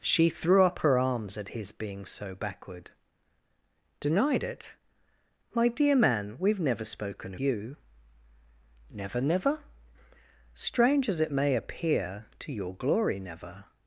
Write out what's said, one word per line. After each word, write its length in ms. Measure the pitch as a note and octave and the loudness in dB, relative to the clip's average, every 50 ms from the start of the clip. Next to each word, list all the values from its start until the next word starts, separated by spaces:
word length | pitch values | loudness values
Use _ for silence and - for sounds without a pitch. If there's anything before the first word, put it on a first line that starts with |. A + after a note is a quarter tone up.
| - | 0
She 260 | - - - E3 E3 | 0 2 4 4 2
threw 340 | - - - E3 F#3+ G3 F#3+ | 2 0 2 4 6 6 6
up 160 | F3+ F#3 - | 4 2 2
her 180 | - D3+ C3 | 2 4 4
arms 400 | B2 B2+ C3 B2+ A#2 A2 G2 G2+ | 4 4 2 0 -2 -4 -6 -6
at 120 | G#2+ G2+ - | -8 -8 -6
his 220 | - A#2 G2+ - | -6 -8 -8 -8
being 340 | - _ A2 G2+ G2 G2 G2 | -8 _ -8 -6 -6 -8 -8
so 280 | - - - G#2 F#2+ F#2+ | -8 -8 -8 -8 -8 -6
backward. 560 | F#2+ A2 G2+ F#2 _ - - F2+ F2+ - - _ _ _ _ _ _ _ _ _ _ _ _ _ _ _ _ _ _ _ _ _ _ | -6 -6 -6 -6 _ -12 -12 -12 -12 -14 -18 _ _ _ _ _ _ _ _ _ _ _ _ _ _ _ _ _ _ _ _ _ _
"'Denied 440 | - D3 D#3+ F#3+ B3+ D4+ C#4+ D3+ G2 | 0 2 2 4 4 2 2 0 -2
it'? 300 | F#2 A#2 - - - - _ _ _ _ _ _ _ _ _ _ _ _ _ _ _ - | -4 -6 -8 -12 -16 -16 _ _ _ _ _ _ _ _ _ _ _ _ _ _ _ -2
My 140 | A#3 A#3 | 2 2
dear 280 | A#3+ A#3 - D4 C#4+ C#4+ | 2 2 2 2 4 6
man, 420 | C4 G#3 C#3 A#2 G#2 G2+ G#2 G#2+ C#3 | 6 4 4 4 2 -2 -6 -6 0
we've 200 | F3+ G3+ G#3+ G3 | 0 0 0 2
never 240 | E3+ C#3 A#2 A2 A2 | 0 0 0 0 -2
spoken 520 | - - - G#2 G2+ G2 - - G2 F#2+ F#2 | -6 -6 -6 -6 -6 -6 -8 -10 -10 -6 -2
you." 360 | C3 C#3 B2 G#2 G#2 A#2+ D3 - _ - - - _ - _ - - - - - _ - - _ _ _ - - - - | 0 0 0 0 -4 -8 -12 -14 _ -20 -20 -20 _ -20 _ -20 -20 -20 -20 -20 _ -20 -20 _ _ _ -20 -20 -20 -14
"Never, 320 | B2 G#2 F#2+ G2 - B2 | -8 -8 -6 -4 -2 0
never?" 400 | C3 D3 E3+ F#3 - C#4 D4+ D#4 - - - - - - - - - - - - - - - - - - - | 0 2 0 2 2 0 -2 -2 -8 -20 -20 -20 -20 -20 -20 -20 -20 -20 -20 -20 -20 -20 -20 -20 -20 -20 -16
"Strange 540 | - - - - - A#3 C4 C#4+ C#4+ C4 - | -10 -10 -4 2 4 4 6 4 2 2 0
as 120 | F3+ D#3 | 0 0
it 120 | D#3 - | 0 0
may 260 | D3 C#3 C#3+ C#3+ C3+ | 2 2 2 4 2
appear 720 | A2+ - - - - - E3 D3+ A2 F#2 F2 G2 G#2 A2 - - - | 0 0 -4 -8 -4 0 2 2 2 2 -2 -6 -10 -12 -16 -18 -14
to 120 | - - | -10 -8
your 240 | C3 G#2+ F#2+ F2+ F#2+ | -4 -4 -4 -6 -6
glory 420 | F#2 B2+ C3+ E3 A3 A3+ D#3 G2+ | -4 0 0 0 2 2 0 -2
never." 460 | G2 F#2+ F2+ E2+ - - F2 F2+ G2 G2+ _ _ _ _ | -2 -6 -10 -10 -10 -12 -12 -12 -14 -18 _ _ _ _